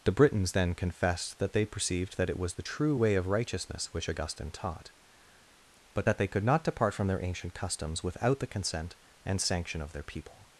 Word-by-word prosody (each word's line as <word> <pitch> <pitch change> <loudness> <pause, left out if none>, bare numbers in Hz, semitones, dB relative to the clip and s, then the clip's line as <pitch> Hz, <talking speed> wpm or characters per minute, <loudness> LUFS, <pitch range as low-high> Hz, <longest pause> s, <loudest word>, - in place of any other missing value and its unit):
The - - +4
Britons 105 -11 +6
then 90 -3 +3
confessed 90 0 -1
that 100 -1 -1
they 105 0 +4
perceived 95 -2 -2
that 90 0 +2
it - - -3
was 90 0 -3
the - - -8
true 150 0 +1
way 110 -6 +4
of 90 -2 +2
righteousness 100 -2 -2
which - - -3
Augustine - - -5
taught; - - -8 1.0
but - - -1
that - - +4
they 100 - +2
could 100 +1 -1
not 155 +7 +4
depart 115 -11 +2
from 100 -2 0
their 95 -1 0
ancient 90 0 -5
customs 85 -1 -4
without 120 +9 +1
the 125 - -3
consent 90 -6 -3 0.3
and 95 0 -1
sanction 85 -3 +1
of 75 +1 -9
their 75 - -8
people. - - -13
95 Hz, 205 wpm, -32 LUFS, 90-105 Hz, 1.0 s, Britons